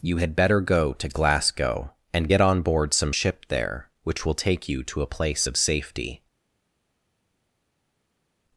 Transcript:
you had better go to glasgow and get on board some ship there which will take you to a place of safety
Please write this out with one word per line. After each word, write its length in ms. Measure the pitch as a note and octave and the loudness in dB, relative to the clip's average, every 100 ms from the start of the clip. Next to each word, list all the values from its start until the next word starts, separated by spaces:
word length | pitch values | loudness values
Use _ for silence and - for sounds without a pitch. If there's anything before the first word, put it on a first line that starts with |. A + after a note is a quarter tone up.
you 140 | E2+ E2+ | -2 0
had 180 | E2+ | 0
better 260 | D#2+ F#2+ G#2 | 2 4 4
go 320 | F#2 F2 D2+ | 4 2 2
to 140 | C2 C#2 | -2 -6
glasgow 840 | - D2+ D2 - - C2 A1+ C#2 _ _ | 0 2 2 0 -2 -2 -2 -8 _ _
and 180 | F2 D#2 | -2 2
get 140 | F#2+ | 4
on 200 | F#2+ F#2 | 6 4
board 320 | E2+ D#2+ D2+ | 2 0 0
some 180 | - D2+ | 0 0
ship 380 | D2 F#2 - - | 0 -2 -4 -6
there 400 | B1 G1+ A1 - _ | -4 -4 -8 -14 _
which 240 | D#2+ - D#2+ | -6 -2 -2
will 80 | |
take 340 | D2+ G2+ F2+ - | 0 0 -2 -2
you 140 | C2+ | -6
to 160 | C2 - | -4 -6
a 60 | C#2+ | -6
place 420 | - D#2+ C#2+ C2 | -2 -2 -2 -2
of 100 | C2 | -2
safety 680 | - D2+ - - A#1 B1+ _ _ _ _ _ _ _ _ _ _ _ _ _ _ _ _ _ _ _ _ _ _ _ | 0 -2 -4 -8 -8 -10 _ _ _ _ _ _ _ _ _ _ _ _ _ _ _ _ _ _ _ _ _ _ _